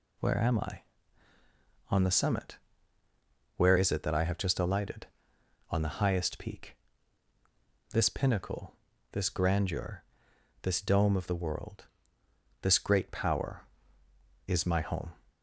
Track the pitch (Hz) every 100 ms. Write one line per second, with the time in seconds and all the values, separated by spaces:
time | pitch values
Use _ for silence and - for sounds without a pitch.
0 | _ _ 117 101 113 120 - - _ _
1 | _ _ _ _ _ _ _ _ _ 98
2 | 92 - 151 135 - - _ _ _ _
3 | _ _ _ _ _ - 90 92 - 78
4 | 80 78 82 87 92 - 90 98 101 -
5 | - _ _ _ _ _ _ 80 78 -
6 | 101 92 - - - 110 - - _ _
7 | _ _ _ _ _ _ _ _ _ 113
8 | - - 135 107 - - - _ _ _
9 | _ - 92 - 92 98 95 73 57 -
10 | _ _ _ _ _ _ 92 - - 98
11 | 104 98 - 87 85 76 - - - _
12 | _ _ _ _ _ _ 95 - - 101
13 | - - 87 73 - 52 - _ _ _
14 | _ _ - _ - 90 90 82 76 78
15 | 85 - _ _